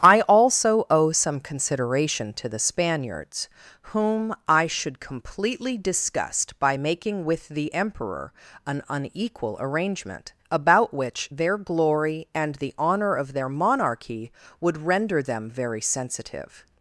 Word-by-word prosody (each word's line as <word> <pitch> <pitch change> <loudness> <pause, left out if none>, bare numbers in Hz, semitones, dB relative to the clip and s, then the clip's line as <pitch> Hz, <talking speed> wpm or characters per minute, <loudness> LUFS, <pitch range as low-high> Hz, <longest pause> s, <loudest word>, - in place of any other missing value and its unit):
I 205 +4 +11
also 220 +1 +6
owe 155 0 +5
some 155 -3 +2
consideration 135 -3 -1
to 125 - -7
the 110 - -7
Spaniards, 155 - -1 0.5
whom 220 +1 0
I 160 +1 +6
should 150 -4 -4
completely 215 - -5
disgust 190 -3 -1
by 135 -1 +3
making 170 +7 -3
with 160 0 -2
the 150 0 -5
emperor 175 - -4 0.3
an 140 0 -5
unequal 145 - -5
arrangement, 165 +8 -4 0.2
about 170 +8 +5
which 130 -4 -4
their 170 +7 0
glory 160 -4 0
and 150 -2 -2
the 140 -2 -7
honor 200 +1 +2
of 135 -1 -4
their 135 -2 -3
monarchy 120 - -1 0.3
would 175 -2 0
render 180 0 +1
them 115 -4 -5
very 115 -2 -5
sensitive. 125 0 -4
155 Hz, 130 wpm, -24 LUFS, 135-190 Hz, 0.5 s, I